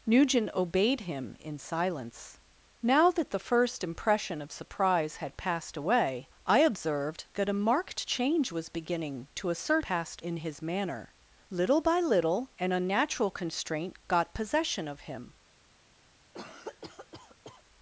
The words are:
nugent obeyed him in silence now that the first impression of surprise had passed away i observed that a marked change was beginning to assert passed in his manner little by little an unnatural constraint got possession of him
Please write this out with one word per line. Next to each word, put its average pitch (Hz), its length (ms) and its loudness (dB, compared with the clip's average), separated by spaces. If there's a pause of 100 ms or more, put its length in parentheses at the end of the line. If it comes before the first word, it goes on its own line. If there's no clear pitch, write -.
nugent 240 520 6
obeyed 185 460 2
him 139 380 -6
in 147 200 -8
silence 160 800 -4 (420)
now 294 300 6
that 339 180 -2
the 208 80 -2
first - 460 0
impression 165 580 0
of 147 100 -10
surprise 180 680 0
had 147 200 -8
passed 170 400 -4
away 147 500 0 (200)
i 220 140 6
observed 160 640 0 (100)
that 202 140 0
a 202 40 0
marked 220 540 0
change 285 440 0
was 165 160 -4
beginning 160 680 -6
to 180 160 -2
assert 302 340 0
passed - 400 -4
in 170 160 -4
his 156 240 -6
manner 160 540 -6 (340)
little 196 320 2
by 330 180 4
little 214 600 2
an 185 140 0
unnatural 190 580 0
constraint 165 680 -6 (100)
got 175 280 0
possession 226 520 -2
of 143 140 -10
him 127 320 -12 (2500)